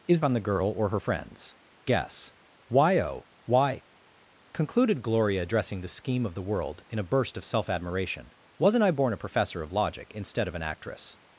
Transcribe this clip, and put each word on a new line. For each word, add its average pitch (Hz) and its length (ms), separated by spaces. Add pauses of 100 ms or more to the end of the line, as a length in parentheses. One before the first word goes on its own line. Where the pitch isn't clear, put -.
Is 175 160
on 135 100
the 117 60
girl 98 300
or 104 200
her 101 100
friends? - 580 (280)
Guess. - 480 (360)
Why, 151 300
oh, 69 280 (180)
why," 131 380 (720)
concluded 175 500
Gloria 107 400
addressing 98 380
the 90 80
Scheme 127 360
of 90 100
the 98 80
World 87 480
in 110 80
a 101 40
burst 127 340
of 92 80
self 107 240
admiration, 87 640 (260)
"wasn't 214 240
I 196 80
born 131 220
a 92 40
professor 95 460
of 78 100
logic 95 420
instead 104 320
of 82 80
an 82 80
actress?" - 540 (220)